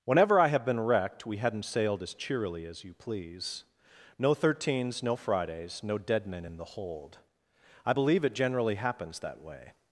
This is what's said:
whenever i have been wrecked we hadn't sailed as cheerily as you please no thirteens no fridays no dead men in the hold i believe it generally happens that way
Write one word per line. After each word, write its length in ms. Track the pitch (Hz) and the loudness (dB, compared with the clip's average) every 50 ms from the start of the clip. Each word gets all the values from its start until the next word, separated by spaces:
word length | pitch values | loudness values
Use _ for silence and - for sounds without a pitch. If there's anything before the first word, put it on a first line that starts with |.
| _ | _
whenever 340 | - 131 165 202 208 208 185 | 6 8 8 8 8 8 6
i 80 | 170 | 6
have 180 | 147 151 135 117 | 6 4 2 2
been 140 | 127 120 117 | 2 0 0
wrecked 460 | 113 117 120 104 92 98 - - - | 2 4 4 4 4 0 -6 -10 -8
we 120 | 113 107 | -6 -4
hadn't 260 | 101 120 117 110 107 101 | 0 -2 -2 -2 -2 -8
sailed 380 | - - 117 107 107 101 90 | -4 -2 0 0 0 0 -2
as 120 | 90 - - | -6 -10 -10
cheerily 520 | - - - 139 120 107 92 85 82 82 | -12 -6 -4 -4 -2 -2 -4 -4 -8 -10
as 180 | 82 85 - - | -12 -12 -14 -16
you 100 | 92 87 | -18 -18
please 680 | _ - 123 110 101 87 82 85 92 95 - - - - _ _ _ _ _ - - - - _ - | _ -8 -6 -6 -6 -6 -10 -12 -12 -10 -10 -12 -12 -16 _ _ _ _ _ -20 -20 -20 -20 _ 0
no 140 | 123 139 151 | 2 2 4
thirteens 680 | - - 160 151 156 - 156 135 127 123 123 117 - | 4 4 2 2 2 0 0 0 0 -2 -4 -6 -4
no 140 | 127 120 117 | -2 -2 -2
fridays 640 | - - - 101 92 87 80 82 82 85 87 - - - | -2 0 0 0 0 0 -2 -6 -8 -10 -10 -12 -10 -4
no 140 | 104 107 | -4 -4
dead 300 | 101 95 - 113 107 98 | -4 0 0 0 0 0
men 180 | 101 92 87 85 | -4 -8 -8 -10
in 140 | 85 85 | -10 -10
the 80 | 82 85 | -12 -12
hold 540 | - - 113 98 90 82 76 71 69 - - _ _ _ _ _ _ _ _ _ - - - _ | -12 -10 -10 -10 -8 -10 -10 -12 -16 -20 -20 _ _ _ _ _ _ _ _ _ -20 -20 -6 _
i 80 | 120 | 0
believe 320 | 131 139 135 143 165 190 147 | 0 2 4 4 2 4 2
it 100 | 131 110 | 0 0
generally 400 | 127 131 127 127 123 117 113 104 | 0 0 0 2 0 0 0 -2
happens 460 | 98 120 127 - - 85 80 80 - | -2 -2 -4 -4 -4 -10 -12 -10 -10
that 200 | - 78 65 55 | -10 -10 -10 -12
way 340 | 73 80 73 65 62 60 - _ _ _ | -16 -16 -16 -16 -18 -20 -20 _ _ _